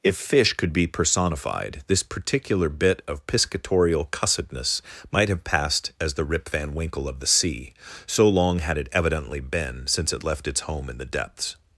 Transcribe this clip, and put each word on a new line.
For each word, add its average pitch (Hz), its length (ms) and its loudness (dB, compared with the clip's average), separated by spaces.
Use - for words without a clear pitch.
If 95 140 4
fish - 360 4
could 85 200 -2
be 87 140 2
personified, 76 960 -2
this 98 160 2
particular - 680 0
bit 87 380 2
of 73 200 -8
piscatorial 85 800 2
cussedness - 720 -2
might 104 180 4
have 90 140 -2
passed - 480 0
as 78 140 -2
the 80 100 -2
Rip 78 240 -4
Van 73 260 -4
Winkle 78 360 -4
of 65 100 -8
the 65 80 -6
Sea, 64 460 0
so 107 220 6
long 90 320 4
had 76 160 0
it 73 160 -4
evidently 76 480 0
been 65 480 -6
since - 240 0
it 64 100 -6
left 78 240 -2
its 69 140 -2
home 69 280 -6
in 62 100 -10
the 65 60 -8
depths. - 520 -8